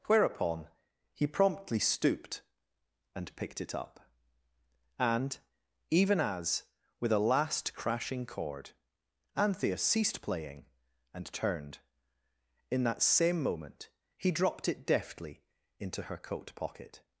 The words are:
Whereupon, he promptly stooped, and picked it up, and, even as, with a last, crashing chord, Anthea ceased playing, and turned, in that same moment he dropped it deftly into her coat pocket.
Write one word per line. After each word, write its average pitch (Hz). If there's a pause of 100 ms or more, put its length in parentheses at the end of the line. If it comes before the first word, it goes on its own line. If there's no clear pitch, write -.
Whereupon, 95 (440)
he 147
promptly 151
stooped, - (720)
and 90
picked -
it 87
up, - (840)
and, 123 (520)
even 190
as, 95 (360)
with 117
a 107
last, 131
crashing 123
chord, 73 (640)
Anthea 180
ceased -
playing, 76 (480)
and 90
turned, 78 (920)
in 127
that 117
same 170
moment 80 (280)
he 185
dropped 170
it 143
deftly 87 (360)
into 95
her 87
coat -
pocket. - (160)